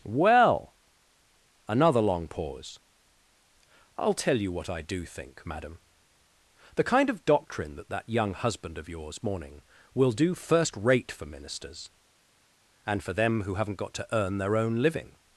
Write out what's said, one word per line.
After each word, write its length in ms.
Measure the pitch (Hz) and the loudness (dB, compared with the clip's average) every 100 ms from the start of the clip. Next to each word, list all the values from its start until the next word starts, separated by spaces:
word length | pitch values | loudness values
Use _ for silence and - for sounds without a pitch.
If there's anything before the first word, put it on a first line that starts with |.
"Well" 680 | - 120 190 247 220 92 - _ _ _ _ _ _ _ _ _ - | -2 2 6 8 6 4 -4 _ _ _ _ _ _ _ _ _ -2
another 340 | 117 165 120 | 4 4 4
long 260 | 104 87 80 | 2 0 -4
pause 520 | - 78 67 - - _ _ _ _ _ _ _ _ _ _ _ - | -8 -8 -8 -14 -18 _ _ _ _ _ _ _ _ _ _ _ -4
"I'll 180 | - | -2
tell 220 | - - 131 | 0 0 0
you 140 | 98 | 0
what 180 | 87 80 | -4 -6
I 120 | 82 | -8
do 240 | 76 92 | -6 -8
think, 400 | 82 - 67 - | -8 -12 -16 -14
madam; 340 | - 78 78 82 _ _ _ _ _ _ _ _ - | -12 -10 -12 -16 _ _ _ _ _ _ _ _ -6
the 80 | - | -2
kind 260 | 160 254 285 | 2 4 2
of 140 | 214 | 0
doctrine 520 | - 147 - - 76 | 4 4 2 -10 -8
that 140 | 73 - | -10 -10
that 200 | 98 - | -10 -2
young 240 | 113 104 | 0 0
husband 440 | 90 120 98 82 80 | 0 -4 -4 -10 -10
of 100 | 78 | -12
yours 300 | 82 78 - | -12 -12 -6
morning 400 | 107 95 71 73 _ - _ | -4 -4 -8 -18 _ -20 _
will 160 | 123 131 | 2 2
do 240 | 107 165 | 4 0
first 420 | 175 - 165 160 107 | 0 2 2 2 0
rate 340 | 107 131 - | 2 2 2
for 140 | - | -14
ministers, 640 | 78 71 71 - 69 - - _ _ _ _ _ _ _ _ _ - | -14 -14 -14 -12 -12 -14 -18 _ _ _ _ _ _ _ _ _ -4
and 180 | 101 | -4
for 80 | - | -2
them 300 | 90 113 113 | 0 2 2
who 140 | 98 95 | -2 -2
haven't 200 | 104 95 | -4 -4
got 160 | 101 | -8
to 140 | - - | -8 -4
earn 280 | 113 95 98 | -2 0 -2
their 180 | 98 110 | 0 0
own 260 | 113 113 | 2 2
living. 340 | 147 165 - _ _ | 0 0 -12 _ _